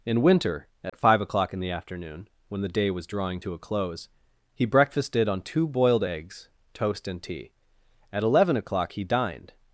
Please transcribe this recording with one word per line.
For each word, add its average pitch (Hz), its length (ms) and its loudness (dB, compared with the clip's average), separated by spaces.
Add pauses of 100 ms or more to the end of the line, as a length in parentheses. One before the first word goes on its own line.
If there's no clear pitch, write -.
In 117 200 2
winter, 135 440 2 (160)
at 92 140 -10
five 110 240 6
o'clock 98 320 -2
in 95 60 -6
the 92 100 -4
afternoon, 87 580 -10 (220)
when 101 120 -6
the 98 80 -4
day 101 200 0
was 90 160 -4
drawing 92 340 -6
to 92 140 -8
a 82 60 -10
close, 92 500 -6 (460)
he 127 100 0
breakfasted 131 640 2
on 95 140 0
two 160 260 -2
boiled 123 380 4
eggs, 87 480 -8 (240)
toast 104 340 -4
and 90 140 -8
tea. 73 300 -12 (600)
At 104 120 -2
eleven 147 340 4
o'clock 92 340 -4
he 101 120 -6
dined. 90 500 -4 (180)